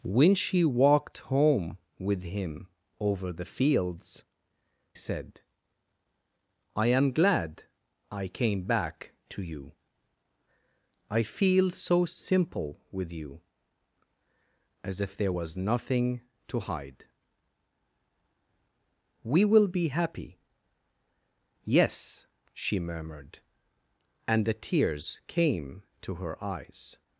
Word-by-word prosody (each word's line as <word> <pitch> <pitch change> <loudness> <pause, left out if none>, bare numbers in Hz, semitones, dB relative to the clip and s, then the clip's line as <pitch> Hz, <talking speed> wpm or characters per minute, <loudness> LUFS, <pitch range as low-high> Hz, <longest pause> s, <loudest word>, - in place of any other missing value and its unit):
When 135 - +6
she 185 -3 +3
walked 145 +1 +4
home 135 - +3 0.2
with 95 -1 -1
him 90 -2 -6 0.3
over 100 -3 -1
the 90 +1 -7
fields, 90 - -1 0.7
said: - - -7 1.3
"I 110 +2 +2
am 130 +2 +4
glad 155 - +2 0.5
I 100 -2 -5
came 100 -2 -1
back - - -2 0.2
to 100 - -8
you. 75 -6 -10 1.4
I 115 +2 +3
feel 185 - +3
so 175 0 +2
simple 165 - -1
with 95 -3 -5
you, 75 -4 -10 1.4
as 95 +1 -6
if 95 -1 -5
there 100 -3 0
was 85 -1 -4
nothing 125 +4 0 0.2
to 120 - -3
hide. 70 - -8 2.2
We 155 - +4
will 210 -1 +7
be 175 -2 0
happy?" 165 +4 -4 1.3
"Yes," - - +1 0.3
she 100 - -1
murmured, 80 -5 -8 0.9
and 110 -1 +3
the 110 - +2
tears 80 -7 -1
came 100 - 0 0.2
to 95 - -6
her 85 -3 -6
eyes. - - -7
105 Hz, 100 wpm, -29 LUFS, 90-145 Hz, 2.2 s, will